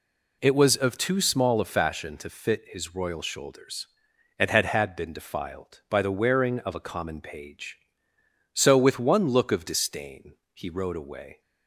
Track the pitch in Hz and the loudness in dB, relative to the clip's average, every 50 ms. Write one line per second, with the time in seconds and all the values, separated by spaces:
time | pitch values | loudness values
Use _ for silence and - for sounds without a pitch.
0 | _ _ _ _ _ _ _ _ - 135 135 143 143 135 113 - 135 123 - - | _ _ _ _ _ _ _ _ 2 4 6 8 6 6 6 2 0 -2 0 -2
1 | - - 185 196 185 - - 131 127 123 117 110 95 - - 95 82 78 76 - | -2 -2 0 0 0 0 2 2 2 2 2 2 0 0 0 0 0 2 -2 -4
2 | - 78 73 - - 85 - - - 113 110 - - - - 92 80 85 85 92 | -10 -12 -12 -12 -14 -14 -14 -6 -2 -2 -2 -2 -4 -14 -12 -12 -12 -10 -6 -6
3 | 92 87 85 78 76 - - - 69 69 69 - - - - - - _ _ _ | -6 -6 -6 -6 -8 -10 -10 -10 -14 -14 -16 -18 -16 -12 -12 -12 -12 _ _ _
4 | _ _ _ _ _ _ _ - 101 - - 110 95 92 - 110 107 101 87 87 | _ _ _ _ _ _ _ -2 -2 4 4 4 4 4 0 0 0 0 -4 -8
5 | 85 80 76 - - - - 80 71 69 69 69 - _ - - _ _ 104 101 | -8 -8 -8 -14 -12 -8 -8 -8 -8 -8 -12 -16 -20 _ -20 -20 _ _ 0 0
6 | 98 98 98 95 110 123 131 131 127 123 123 123 - 98 85 85 _ - - 87 | 2 0 0 0 2 2 2 2 2 0 -2 -4 -6 -6 -8 -8 _ -8 -8 -6
7 | 82 82 78 76 - - - 76 73 73 73 _ - - - _ _ _ _ _ | -6 -6 -10 -12 -12 -14 -14 -14 -16 -16 -16 _ -16 -16 -16 _ _ _ _ _
8 | _ _ _ _ _ _ _ _ _ _ _ - - 143 135 131 127 135 - - | _ _ _ _ _ _ _ _ _ _ _ 4 6 6 6 8 6 4 4 4
9 | 120 131 175 214 196 139 120 127 120 - 107 87 - - 82 - - - - 76 | 0 0 2 2 2 4 2 2 2 2 -2 -4 -4 -6 -6 -4 -4 -4 -6 -10
10 | 71 71 67 - - 73 73 _ _ _ _ - - 90 80 92 95 90 85 82 | -12 -12 -16 -18 -20 -20 -20 _ _ _ _ -12 -12 -8 -6 -4 -4 -4 -4 -6
11 | 71 71 69 65 69 69 78 _ _ _ _ _ _ | -10 -10 -14 -14 -14 -16 -20 _ _ _ _ _ _